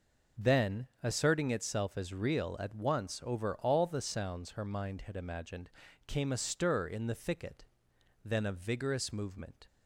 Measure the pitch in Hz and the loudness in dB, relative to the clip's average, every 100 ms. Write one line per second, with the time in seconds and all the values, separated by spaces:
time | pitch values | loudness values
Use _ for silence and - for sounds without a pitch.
0 | _ _ _ - 107 135 101 101 127 _ | _ _ _ 2 6 6 6 0 -6 _
1 | 120 - 151 156 139 113 - 107 101 - | -2 4 4 4 2 0 0 0 0 -2
2 | 90 95 117 151 87 92 98 107 117 151 | -4 0 2 2 0 -2 -6 -2 0 0
3 | 98 - 120 120 107 - 120 147 170 151 | -2 -8 -4 0 0 0 2 4 2 0
4 | - 113 95 87 87 - 104 101 98 98 | -2 -2 -2 -4 -8 -6 -4 -2 -2 -4
5 | - 98 87 85 82 90 87 - - - | -6 -6 -4 -6 -6 -10 -10 -18 -20 -20
6 | - 143 139 123 - - 175 127 85 107 | -4 -2 0 0 -2 0 2 2 0 -2
7 | 117 117 - 170 - - - _ _ _ | -2 -2 -4 -4 -6 -12 -20 _ _ _
8 | _ _ 107 113 104 90 92 120 135 135 | _ _ 0 2 2 -2 -2 0 0 0
9 | - 104 101 92 85 - - _ | -2 -2 -4 -6 -14 -14 -20 _